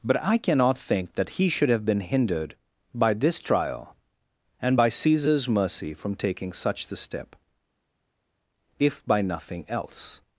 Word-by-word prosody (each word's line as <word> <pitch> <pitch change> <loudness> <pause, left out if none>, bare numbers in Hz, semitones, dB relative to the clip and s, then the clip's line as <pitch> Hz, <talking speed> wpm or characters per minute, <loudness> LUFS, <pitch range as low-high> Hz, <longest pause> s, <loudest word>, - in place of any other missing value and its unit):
But 130 - +2
I 215 +7 +3
cannot 130 - +3
think 95 -8 -3
that - - -2
he 190 - +1
should 150 -5 +2
have 115 -3 +2
been 105 -1 +1
hindered 95 - -1 0.4
by 115 -2 +3
this 150 +11 +1
trial - - -2 0.6
and 125 0 +2
by 120 -1 +6
Caesar's 150 +1 +3
mercy 95 -8 0
from 100 +5 -6
taking 95 -2 -4
such - - -2
the - - -8
step, - - -6 1.4
if 145 -1 +1
by 105 - +3
nothing 85 -2 -6
else. - - -6
120 Hz, 150 wpm, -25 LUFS, 100-145 Hz, 1.4 s, by